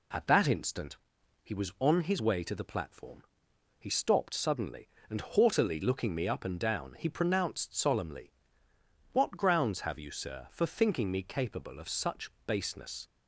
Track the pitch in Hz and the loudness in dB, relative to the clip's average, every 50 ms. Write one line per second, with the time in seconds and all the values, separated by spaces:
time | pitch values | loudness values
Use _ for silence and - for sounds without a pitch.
0 | _ _ - 90 - - 147 196 190 151 113 82 - - - - 78 69 - _ | _ _ -8 -6 4 6 6 6 6 4 2 2 0 -6 -6 -6 -8 -8 -10 _
1 | _ _ _ _ _ _ _ _ _ - 107 92 101 87 - _ 131 143 165 180 | _ _ _ _ _ _ _ _ _ -8 -4 -4 -4 -4 -2 _ 2 4 4 4
2 | 160 156 196 - 110 110 98 90 87 - 104 85 - - - 101 76 - - - | 2 0 -2 2 2 2 2 0 -2 -4 -4 -6 -6 -4 -4 -6 -6 -6 -12 -16
3 | - 64 - - - _ _ _ _ _ _ _ _ _ _ _ - 104 - - | -16 -16 -16 -18 -20 _ _ _ _ _ _ _ _ _ _ _ -8 -4 -4 -2
4 | - - 214 - - - - - - 156 147 123 104 71 60 62 - _ _ - | 2 4 4 4 2 -2 -8 -2 0 0 0 0 -2 -4 -6 -12 -16 _ _ -20
5 | - - 107 107 - - - 208 233 226 - - 123 95 80 78 85 113 131 - | -10 -6 -6 -6 -6 2 6 6 6 6 6 4 2 2 0 0 0 0 0 0
6 | - 107 85 82 87 101 127 139 - 98 90 90 110 110 110 85 67 65 - - | 0 -2 0 0 0 -2 -2 -2 -2 -4 -2 0 0 0 0 -2 -4 -10 -12 -6
7 | - 156 - - 170 175 185 190 185 160 - - - - - - - 143 131 107 | -6 -6 -2 0 0 2 2 2 0 -2 -4 -6 -10 -6 -6 -2 0 2 2 2
8 | 87 78 73 65 - - _ _ _ _ _ _ _ _ _ _ _ _ _ _ | 0 -4 -8 -10 -12 -16 _ _ _ _ _ _ _ _ _ _ _ _ _ _
9 | _ _ - 247 277 - - 170 196 190 175 165 139 113 92 - - 78 76 80 | _ _ 2 2 2 2 0 0 2 4 4 4 4 2 0 -2 -4 -6 -6 -6
10 | 73 73 - - - 69 67 65 65 - - - - - - - 226 220 180 - | -10 -10 -10 -8 -8 -8 -8 -10 -12 -14 -2 -2 -2 -2 2 2 2 2 2 0
11 | 107 95 92 95 92 - - 139 131 113 - 90 69 - 65 73 78 - - - | 0 0 0 -2 -2 -2 -4 -4 -4 -2 -4 -8 -8 -8 -12 -10 -10 -8 -6 -4
12 | - 175 - - - - _ _ _ - 110 101 - - - - 62 - - - | -4 -4 -4 -6 -12 -14 _ _ _ -2 -2 -2 -2 -6 -10 -10 -12 -12 -12 -14
13 | - _ _ _ _ | -14 _ _ _ _